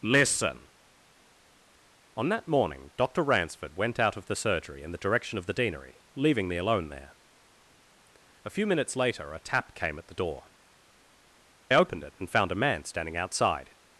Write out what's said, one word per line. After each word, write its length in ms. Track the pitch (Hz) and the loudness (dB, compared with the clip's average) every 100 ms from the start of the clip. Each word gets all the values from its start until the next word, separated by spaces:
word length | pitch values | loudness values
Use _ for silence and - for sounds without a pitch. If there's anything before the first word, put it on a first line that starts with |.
Listen! 640 | 107 139 135 - 101 60 - _ - _ _ _ - _ _ _ _ _ _ _ _ - | 6 6 6 2 0 -4 -18 _ -20 _ _ _ -20 _ _ _ _ _ _ _ _ -4
on 120 | 135 | -2
that 180 | 220 - | -2 2
morning, 420 | 143 95 67 67 - | 2 2 -4 -14 -2
Doctor 240 | 127 - | 0 2
Ransford 560 | 143 110 82 - 73 78 | 4 4 2 -6 -10 -2
went 220 | 113 117 | -2 2
out 180 | 110 98 | 0 0
of 80 | |
the 100 | - | -6
surgery 460 | 101 113 85 - 69 | -2 0 0 -2 -12
in 100 | 78 | -10
the 60 | 85 | -4
direction 400 | 98 120 - 104 | 0 0 -2 -6
of 80 | |
the 80 | 90 | -4
Deanery, 480 | 101 120 73 67 - - | -2 -2 -2 -12 -20 -16
leaving 320 | - 151 123 92 | 0 2 2 0
me 100 | 87 | 0
alone 320 | 95 110 78 | 2 0 0
there. 240 | 69 69 - _ _ _ _ _ _ _ _ _ - - _ | -10 -16 -20 _ _ _ _ _ _ _ _ _ -20 -20 _
A 60 | 104 | -8
few 160 | - | -2
minutes 300 | 208 170 240 | 2 2 0
later, 360 | 131 127 110 73 | 0 0 0 -10
a 80 | 80 | -10
tap 360 | - 131 - | -2 -2 -2
came 240 | - 82 76 | -6 -4 -4
at 80 | - | -10
the 80 | |
door. 300 | - 87 69 - - _ _ _ _ _ _ _ _ _ _ _ | -4 -2 -4 -14 -20 _ _ _ _ _ _ _ _ _ _ _
opened 300 | 135 185 87 | 4 4 0
it 100 | 73 - | -10 -10
and 100 | 92 | -2
found 220 | 113 95 | 0 2
a 100 | 90 | 2
man 240 | 143 87 | 0 0
standing 320 | 73 - 80 85 | -4 -6 -4 -4
outside!" 540 | 90 - 110 73 67 - _ | -4 2 2 0 -8 -20 _